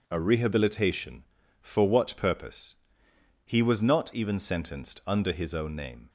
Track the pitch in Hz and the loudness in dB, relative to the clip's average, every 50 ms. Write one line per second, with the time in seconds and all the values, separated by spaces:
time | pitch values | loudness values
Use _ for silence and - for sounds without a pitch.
0 | _ _ 85 82 82 98 120 113 120 113 98 110 107 104 - - 107 92 82 - | _ _ -4 -2 2 2 2 4 2 2 4 4 4 4 2 2 0 0 0 -2
1 | - - 62 60 - _ _ _ _ _ _ _ _ - - 110 104 98 110 123 | -8 -10 -14 -18 -20 _ _ _ _ _ _ _ _ -4 2 2 4 6 4 2
2 | - - - - - 95 82 - - - - - - - - _ _ _ _ _ | 2 0 -4 -2 0 0 0 -2 -6 -14 -14 -12 -14 -16 -18 _ _ _ _ _
3 | _ _ _ _ _ _ _ _ _ _ - 117 117 120 120 101 110 123 147 165 | _ _ _ _ _ _ _ _ _ _ 0 2 4 4 2 4 4 2 2 2
4 | - - - 123 110 101 101 98 - - 92 85 78 - 73 69 64 - - - | 0 -4 -4 -4 -2 -2 -2 -2 -2 -2 -2 -2 -4 -6 -10 -10 -10 -12 -14 -12
5 | _ - 101 104 98 92 82 80 85 78 85 80 78 78 76 76 71 65 62 58 | _ -2 -2 0 0 -2 -2 -4 -4 -4 -4 -4 -4 -6 -6 -8 -8 -10 -12 -16
6 | 58 - | -20 -20